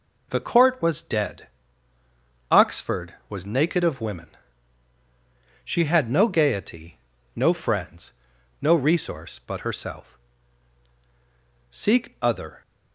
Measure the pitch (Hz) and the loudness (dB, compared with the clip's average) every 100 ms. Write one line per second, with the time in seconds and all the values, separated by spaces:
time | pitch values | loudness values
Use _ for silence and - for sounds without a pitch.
0 | _ _ _ 127 - 240 254 254 165 160 | _ _ _ -6 -2 0 0 2 -4 -4
1 | - 107 95 - - _ _ _ _ _ | -4 -2 -2 -8 -20 _ _ _ _ _
2 | _ _ _ _ _ 170 220 - - 98 | _ _ _ _ _ 4 4 0 -4 -4
3 | 87 - _ 101 95 120 165 180 170 135 | -6 -16 _ -8 -2 0 0 0 0 -2
4 | 110 92 - - _ _ _ _ _ _ | -4 -6 -12 -20 _ _ _ _ _ _
5 | _ _ _ _ _ _ - - 151 165 | _ _ _ _ _ _ -4 0 2 2
6 | 117 143 220 170 147 101 - 82 82 - | 2 2 2 4 2 0 -6 -14 -16 -20
7 | _ _ _ - 139 175 - 101 82 - | _ _ _ 0 0 2 0 -2 -2 -14
8 | - _ _ _ _ _ 143 165 135 165 | -18 _ _ _ _ _ 2 4 4 0
9 | - 80 85 - - 95 117 - 95 - | -2 -8 -10 -14 -8 -6 -4 -4 -6 -10
10 | - _ _ _ _ _ _ _ _ _ | -16 _ _ _ _ _ _ _ _ _
11 | _ _ _ _ _ _ _ - - 240 | _ _ _ _ _ _ _ -2 2 2
12 | - _ 120 90 80 - _ _ _ | 0 _ 0 0 -8 -14 _ _ _